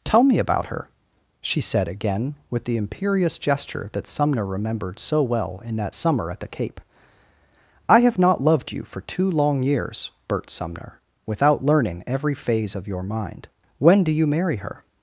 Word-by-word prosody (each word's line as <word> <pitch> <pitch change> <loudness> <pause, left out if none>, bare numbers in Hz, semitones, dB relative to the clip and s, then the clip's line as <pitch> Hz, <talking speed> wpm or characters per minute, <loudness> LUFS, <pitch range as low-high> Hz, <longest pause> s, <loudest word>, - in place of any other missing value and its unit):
"Tell 225 +2 +5
me 265 -4 +5
about - - 0
her," - - -8 0.5
she - - +1
said 95 - +2
again 105 - -3 0.2
with 120 -1 -4
the 120 - -1
imperious 175 - -1
gesture 140 -7 -2
that - - -5
Sumner 145 -8 +1
remembered 100 0 -5
so 155 +5 +1
well 110 -8 -2
in 115 -1 -6
that 105 -3 -3
summer 125 - +1
at - - -9
the - - -9
Cape. - - -7 1.1
"I 230 +1 +9
have 245 -3 +4
not 180 -4 +4
loved 155 -1 +2
you - - -6
for - - -11
two 185 +1 -2
long 145 -5 +2
years, 140 0 -2 0.2
Bert - - -3
Sumner, 85 +1 -6 0.3
without 140 +6 +2
learning 115 - +2
every 140 +3 -1
phase 110 -7 -2
of 95 +2 -8
your 90 -2 -5
mind. 105 -2 -7 0.3
When 180 +6 +7
do 155 - +1
you 160 +1 +2
marry 155 0 +1
her?" 100 +1 -11
130 Hz, 180 wpm, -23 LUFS, 105-155 Hz, 1.1 s, I